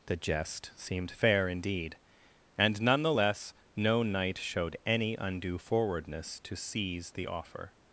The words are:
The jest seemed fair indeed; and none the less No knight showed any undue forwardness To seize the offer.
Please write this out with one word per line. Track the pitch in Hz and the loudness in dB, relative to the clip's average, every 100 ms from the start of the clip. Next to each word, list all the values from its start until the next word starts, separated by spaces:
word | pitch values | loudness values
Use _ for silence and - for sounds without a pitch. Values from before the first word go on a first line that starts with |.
| - | -4
The | |
jest | 90 - 78 78 - - | -4 0 -2 -2 -8 -14
seemed | - - 92 90 | -16 -6 -4 -4
fair | - 117 101 92 | 2 4 6 2
indeed; | 90 95 95 80 - _ _ - _ _ - | -2 -2 -4 -6 -12 _ _ -20 _ _ 2
and | 104 104 | 2 4
none | 117 139 | 4 4
the | 160 | 4
less | 135 104 101 - - _ | 4 4 2 -8 -16 _
No | - 107 117 | 0 4 4
knight | 113 95 92 90 | 2 0 0 -2
showed | - - 82 - | -4 -2 -2 -4
any | - 113 110 113 | 0 2 0 -2
undue | 98 92 90 90 | -4 -2 -4 -6
forwardness | - 113 110 85 76 80 - - | 0 0 2 -2 -4 -8 -8 -14
To | - | -10
seize | - - 113 95 87 82 | -10 -6 -4 -4 -4 -8
the | - 90 | -8 -6
offer. | 87 - - - _ _ | -6 -10 -14 -14 _ _